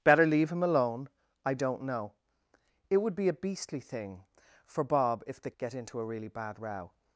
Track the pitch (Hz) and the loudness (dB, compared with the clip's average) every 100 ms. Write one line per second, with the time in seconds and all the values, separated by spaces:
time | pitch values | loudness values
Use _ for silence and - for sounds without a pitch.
0 | - 147 160 151 156 175 175 151 123 120 | 8 8 8 4 2 0 2 2 2 -2
1 | 139 _ _ _ 139 131 135 123 131 120 | -12 _ _ _ -6 -2 -2 -4 -6 -6
2 | 104 _ _ _ _ _ _ _ _ 196 | -8 _ _ _ _ _ _ _ _ 0
3 | 220 180 190 156 190 190 - 147 - 120 | 0 0 -2 0 -6 -6 -8 -10 -8 -10
4 | 101 92 _ _ _ _ _ - 135 147 | -8 -12 _ _ _ _ _ -6 0 2
5 | 123 113 - 131 135 - 123 127 117 120 | 2 0 -6 -10 -12 -8 -8 -8 -8 -8
6 | 113 113 110 113 107 104 110 98 87 _ | -6 -8 -10 -10 -10 -10 -10 -10 -12 _
7 | _ | _